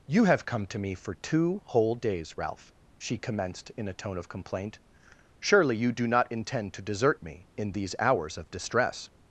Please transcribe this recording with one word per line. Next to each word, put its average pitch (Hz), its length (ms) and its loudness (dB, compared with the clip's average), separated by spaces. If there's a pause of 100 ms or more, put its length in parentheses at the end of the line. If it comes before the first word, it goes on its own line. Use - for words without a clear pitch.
"You 196 160 6
have 170 240 6
come 110 180 -2
to 104 140 -8
me 98 160 -2
for 95 180 -8
two 170 520 0
whole 110 280 4
days, 101 420 -4
Ralph," - 380 -8 (240)
she - 220 -6
commenced 95 580 -4
in 107 100 -6
a 92 60 -6
tone 98 240 -6
of 85 120 -8
complaint. 98 500 -8 (600)
"Surely 151 380 4
you 120 140 2
do 117 160 -2
not 120 240 2
intend 110 420 -4
to - 80 -12
desert 104 400 0
me 82 340 -14
in 104 180 -4
these 98 260 -4
hours 107 360 2
of - 140 -12
distress?" - 600 -2 (200)